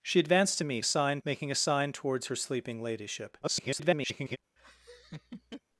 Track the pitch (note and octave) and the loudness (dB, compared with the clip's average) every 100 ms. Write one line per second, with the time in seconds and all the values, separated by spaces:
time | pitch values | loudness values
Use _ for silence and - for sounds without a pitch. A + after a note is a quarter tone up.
0 | - F3+ D#3 F3+ G3 - D3+ A#2+ - D#3+ | 4 4 6 6 6 2 0 0 0 2
1 | C#3+ C#3+ D3 C3+ D3 C#3 - C#3+ C#3+ - | 2 0 -2 -4 -2 0 2 2 0 -2
2 | C#3 C3 - B2 - C3 A#2 A2+ A#2 A2 | -2 -2 -2 -6 -2 -4 -4 -6 -4 -6
3 | G#2 - G#2 - - - - C3+ D3+ D#3 | -6 -8 -10 -6 -4 -2 -2 0 2 2
4 | C3 - C#3 C3 _ _ - - - A#4+ | 0 -4 -6 -8 _ _ -20 -20 -20 -20
5 | - D#3 _ - _ D#4 _ | -16 -16 _ -18 _ -18 _